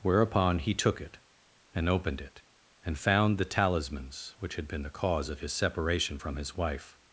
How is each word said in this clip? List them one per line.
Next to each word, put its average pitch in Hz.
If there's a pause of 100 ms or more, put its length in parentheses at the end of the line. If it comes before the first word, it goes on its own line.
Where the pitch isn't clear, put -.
Whereupon 95
he 101
took -
it - (580)
and 85
opened 82
it - (420)
and 78
found 104
the 92
talismans 73
which 92
had 78
been 76
the 69
cause 78
of 73
his 78
separation 85
from 71
his 71
wife. 76 (140)